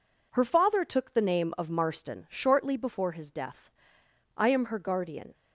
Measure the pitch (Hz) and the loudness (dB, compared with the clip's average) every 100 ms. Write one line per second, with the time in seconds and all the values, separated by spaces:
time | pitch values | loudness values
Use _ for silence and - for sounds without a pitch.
0 | _ _ _ - 247 330 392 415 - 262 | _ _ _ 0 2 4 4 2 0 -2
1 | - 233 202 175 165 - 160 165 160 156 | 0 0 2 2 0 -4 -4 0 0 -2
2 | - 95 - - 262 269 269 269 240 - | -10 -10 -12 -2 4 4 2 -4 -4 -4
3 | 185 160 147 147 131 - - _ _ _ | -4 -4 -10 -8 -10 -10 -20 _ _ _
4 | _ _ _ - 220 269 226 214 180 185 | _ _ _ 0 2 2 0 -6 -4 -4
5 | 175 135 - - _ | -4 -10 -12 -20 _